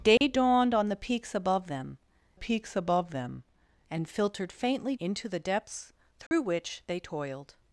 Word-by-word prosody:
Day 230 +6 +9
dawned 250 -2 +5
on 210 -2 +4
the 200 - 0
peaks 235 +3 -4
above 190 -1 +1
them 130 - -8 0.3
peaks 225 -2 -3
above 175 -1 +2
them, 125 - -7 0.4
and 160 +1 -4
filtered 200 0 -2
faintly 260 +1 -1
into 200 +6 -3
the 180 -6 -4
depths 195 +6 -3 0.3
through 325 -1 +1
which 170 -7 -3
they 175 0 -3
toiled. 140 -5 -8
195 Hz, 155 wpm, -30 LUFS, 170-235 Hz, 0.4 s, Day